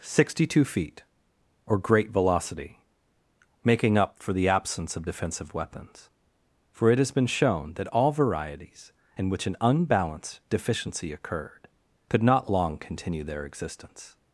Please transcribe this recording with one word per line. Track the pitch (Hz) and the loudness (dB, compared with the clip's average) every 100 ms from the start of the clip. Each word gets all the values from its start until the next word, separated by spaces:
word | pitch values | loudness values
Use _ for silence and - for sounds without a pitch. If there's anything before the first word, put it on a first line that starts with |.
Sixty | - - 147 - | 0 2 2 0
two | 165 151 | 2 4
feet, | 135 - 80 - _ _ _ _ _ _ | 2 0 -6 -10 _ _ _ _ _ _
or | - 104 | -2 -2
great | 92 107 110 | 4 4 4
velocity | 98 92 87 - 78 69 - _ _ _ _ _ _ _ _ | 2 4 2 -2 -12 -12 -16 _ _ _ _ _ _ _ _
making | 120 113 117 104 | 2 4 4 4
up | 98 _ | 2 _
for | - | -4
the | 92 92 | 0 2
absence | 95 - - 82 | 2 0 -8 -8
of | - | -6
defensive | 82 - 82 - 76 | -8 -6 -8 -8 -8
weapons; | 85 80 - - - - _ _ _ _ _ _ | -8 -8 -12 -18 -20 -20 _ _ _ _ _ _
for | - 113 | 2 4
it | 123 | 4
has | 131 | 2
been | 139 123 | 0 0
shown | - 139 85 76 85 | 2 2 0 -6 -8
that | 95 | -2
all | 117 139 | 0 0
varieties | 147 135 80 76 73 - - - _ _ - | 2 0 0 -6 -10 -16 -20 -20 _ _ -6
in | 95 | -4
which | 95 101 | -2 -4
an | 90 | 0
unbalanced | 117 151 165 107 87 78 - - _ | 2 2 2 0 0 -6 -14 -18 _
deficiency | 107 - 113 92 - 82 | -2 0 -4 -4 -8 -10
occurred | 73 - 85 71 - - _ _ _ _ | -10 -8 -8 -8 -18 -20 _ _ _ _
could | 110 | 2
not | 117 131 - | 4 4 2
long | 95 85 76 | 0 0 -4
continue | - 80 - 80 | -10 -10 -6 -6
their | 76 73 | -6 -8
existence. | 71 - 73 - - - - _ _ | -8 -10 -10 -10 -20 -20 -20 _ _